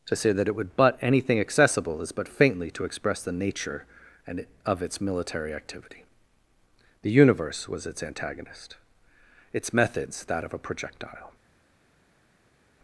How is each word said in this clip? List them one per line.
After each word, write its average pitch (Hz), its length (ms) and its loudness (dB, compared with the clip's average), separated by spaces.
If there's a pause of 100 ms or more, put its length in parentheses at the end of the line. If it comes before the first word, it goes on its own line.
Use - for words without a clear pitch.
To - 80 0
say 110 160 2
that 98 160 2
it 107 80 -2
would 98 200 -8
butt 131 260 4
anything 123 380 2
accessible 87 600 2
is - 100 -8
but 98 160 -6
faintly 90 440 2
to - 120 -6
express 92 380 -2
the 92 100 -6
nature 87 540 -4 (420)
and 90 180 -8 (200)
of 95 160 0
its 87 180 -6
military 87 540 -4
activity: - 520 -14 (960)
the 104 100 -2
universe 110 580 6
was - 160 -8
its 82 180 -8
antagonist; - 720 -10 (760)
its - 200 -4
methods 95 520 0
that 82 180 -4
of 78 100 -8
a 85 60 -8
projectile. - 680 -10 (1500)